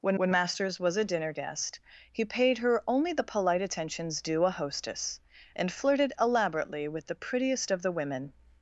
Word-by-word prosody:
When 195 0 +3
when 185 0 +2
Masters 180 +1 +2
was 180 0 +1
a 215 - +3
dinner 165 -6 -2
guest 145 -1 -5 0.3
he 225 - -2
paid 250 +3 +3
her 240 -2 +3
only 275 +9 +2
the 265 -6 0
polite 185 -5 +1
attentions 165 -4 -3
due 160 +2 +2
a 185 - +4
hostess 145 -6 -4 0.4
and 180 - -1
flirted 280 +4 +2
elaborately 180 -11 +2
with 155 -1 -7
the 170 - -5
prettiest 255 +3 -1
of 190 -2 +1
the 185 0 0
women. 140 -4 -4
185 Hz, 180 wpm, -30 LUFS, 160-235 Hz, 0.4 s, a